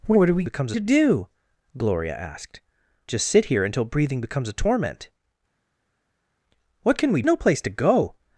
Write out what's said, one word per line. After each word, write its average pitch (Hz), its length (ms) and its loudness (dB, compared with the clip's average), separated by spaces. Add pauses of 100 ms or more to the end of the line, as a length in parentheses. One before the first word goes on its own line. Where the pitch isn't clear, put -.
"What 202 220 6
are 175 40 2
we 180 100 0
becomes 131 300 -4
to 233 60 -2
do?" 220 480 2 (480)
Gloria 85 400 -2
asked. - 460 -14 (460)
"Just - 180 -4
sit 214 200 4
here 101 180 0
until 104 200 -2
breathing 135 360 -4
becomes 117 280 -6
a 104 40 -10
torment" 196 560 -4 (1700)
"What 277 140 2
can 285 140 0
we 147 120 2
no 330 120 2
place 185 260 0
to 110 80 -6
go!" 147 460 0 (220)